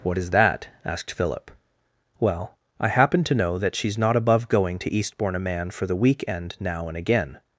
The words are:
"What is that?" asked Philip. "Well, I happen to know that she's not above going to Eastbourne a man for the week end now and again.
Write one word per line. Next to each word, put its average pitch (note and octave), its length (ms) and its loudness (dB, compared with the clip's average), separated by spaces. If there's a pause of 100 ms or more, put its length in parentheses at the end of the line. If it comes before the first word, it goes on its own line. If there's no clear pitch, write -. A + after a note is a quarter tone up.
"What F2+ 140 -2
is F2+ 120 -4
that?" G2 380 2 (160)
asked - 280 -6
Philip. - 400 -4 (680)
"Well, F2 380 -2 (220)
I A2+ 80 0
happen C#3 380 4
to C#3+ 100 0
know F2+ 240 0
that G2 160 -2
she's G#2 220 -2
not A2+ 180 2
above A#2 320 2
going F2+ 320 2
to - 120 -4
Eastbourne G2+ 460 -2
a F2+ 40 -2
man F2+ 300 -4
for - 160 -4
the F#2 100 0
week B2+ 300 2
end F2 340 -6
now E2+ 280 -4
and E2 80 -8
again. F2 440 0 (180)